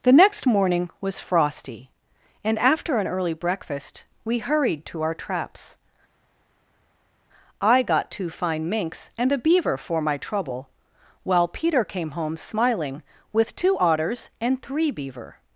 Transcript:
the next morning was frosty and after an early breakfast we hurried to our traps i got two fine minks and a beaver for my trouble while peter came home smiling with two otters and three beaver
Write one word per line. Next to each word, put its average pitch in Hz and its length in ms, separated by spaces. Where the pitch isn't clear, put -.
the 254 100
next 359 340
morning 180 440
was 190 180
frosty 143 720
and 220 160
after 277 420
an 185 80
early 175 260
breakfast 170 720
we 233 140
hurried 226 480
to 160 160
our 160 120
traps - 600
i 240 200
got 170 300
two 180 180
fine 160 380
minks 190 480
and 254 160
a 277 60
beaver 302 400
for 165 240
my 147 160
trouble 143 500
while 175 240
peter 302 380
came 165 240
home 156 260
smiling 175 680
with 220 240
two 381 220
otters 170 560
and 254 220
three 302 260
beaver 135 480